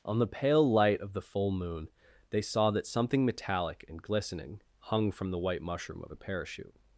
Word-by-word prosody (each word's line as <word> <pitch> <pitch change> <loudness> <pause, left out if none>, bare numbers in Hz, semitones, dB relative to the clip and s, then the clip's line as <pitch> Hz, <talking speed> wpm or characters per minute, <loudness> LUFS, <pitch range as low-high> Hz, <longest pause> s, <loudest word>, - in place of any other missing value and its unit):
On 105 +2 -2
the 120 -1 +4
pale 145 +7 +5
light 105 -3 +5
of 100 -1 -10
the 95 - -4
full 100 +1 -2
Moon 85 -4 -5 0.4
they 105 - +1
saw 110 +1 +3
that 105 - -2
something 120 +3 +2
metallic 90 - -2
and 80 0 -14
glistening 105 -1 -4 0.2
hung 110 -2 0
from 95 +1 -6
the 90 - -3
white 90 0 -2
mushroom 85 +1 -7
of - - -13
a - - -12
parachute. - - -8
100 Hz, 200 wpm, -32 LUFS, 90-110 Hz, 0.4 s, pale